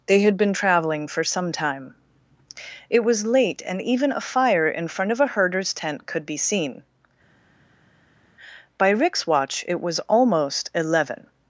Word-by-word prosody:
They 195 0 +6
had 210 0 +4
been 200 0 +2
traveling 165 -6 +1
for 160 +2 -3
some 180 +1 -2
time. 140 -4 -5 0.9
It 235 - +4
was 230 -2 +1
late 255 +2 +2
and 185 - -5
even 255 +4 0
a - - -4
fire 255 -11 +2
in 165 +1 -3
front 190 +6 -3
of 235 - -2
a 285 - +5
herder's 190 -4 0
tent 155 -3 -7
could 165 -2 -5
be 150 0 -7
seen. 165 0 -1 1.9
By 195 0 +4
Rick's 315 - +1
watch, 140 -4 0
it 175 -1 -2
was 170 -2 -3
almost 170 - +2
eleven. 160 -4 -1
185 Hz, 155 wpm, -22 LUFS, 160-215 Hz, 1.9 s, They